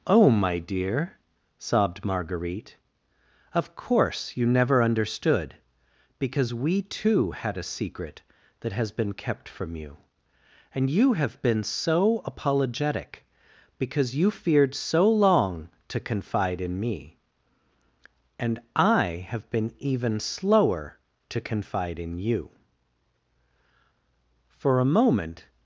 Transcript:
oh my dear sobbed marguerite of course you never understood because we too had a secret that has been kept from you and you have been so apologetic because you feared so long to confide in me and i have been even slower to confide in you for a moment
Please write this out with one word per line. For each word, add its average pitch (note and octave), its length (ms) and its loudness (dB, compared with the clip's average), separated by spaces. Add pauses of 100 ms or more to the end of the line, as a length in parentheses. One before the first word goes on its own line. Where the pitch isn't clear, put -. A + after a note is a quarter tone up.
oh G3 220 8
my F#2+ 280 2
dear F#2+ 600 -4 (420)
sobbed G2+ 460 0
marguerite F2+ 720 -4 (760)
of - 220 -4
course - 600 -2
you A#2+ 120 0
never B2+ 340 4
understood A2 760 0 (640)
because B2+ 360 -2
we D#3 280 0
too F#3+ 500 0
had F#2+ 260 -6
a F2+ 60 -6
secret - 600 -8 (380)
that A2 120 -4
has G#2+ 180 -2
been G#2 220 -4
kept - 340 -8
from E2+ 280 -8
you D2+ 220 -12 (760)
and C3+ 160 0
you A3+ 240 2
have D#3 300 -2
been A2 200 2
so F#3 600 0
apologetic C3+ 1000 -4 (500)
because C3 380 -2
you F3+ 160 2
feared C#3+ 420 4
so F3 360 2
long C3+ 600 2 (180)
to B2 120 -4
confide F#2+ 600 -2
in F2+ 180 -4
me E2+ 380 -6 (1200)
and A#2 200 -2 (160)
i A2 540 2
have A2+ 220 -6
been A2+ 260 -2
even A#2+ 420 -2
slower C3 760 0 (320)
to - 100 -4
confide F#2+ 600 -4
in E2+ 180 -6
you G2+ 320 -2 (2000)
for C3 280 0
a B2+ 60 2
moment C3+ 600 2 (200)